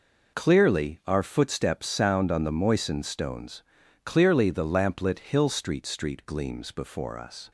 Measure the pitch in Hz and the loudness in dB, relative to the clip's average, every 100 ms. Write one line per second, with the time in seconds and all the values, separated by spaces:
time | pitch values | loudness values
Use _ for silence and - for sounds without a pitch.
0 | _ _ _ - - 185 196 85 73 82 | _ _ _ -2 4 6 6 4 -2 -6
1 | - 95 92 - 139 - 87 80 - - | 0 0 0 0 0 0 -2 -2 -6 0
2 | 101 95 92 82 78 78 101 110 - 73 | 2 2 2 0 0 0 2 0 0 -6
3 | 73 - 71 60 62 - _ _ _ _ | -6 -6 -6 -8 -12 -18 _ _ _ _
4 | - 165 185 156 101 76 78 92 98 - | -2 4 4 6 2 0 0 2 0 0
5 | 92 90 - 139 147 - - 71 - - | -2 -2 -2 2 2 0 -4 -6 -6 -6
6 | 78 69 - 76 67 60 60 - 67 - | -6 -6 -8 -6 -6 -8 -10 -10 -10 -8
7 | 64 58 60 - - | -8 -8 -14 -16 -18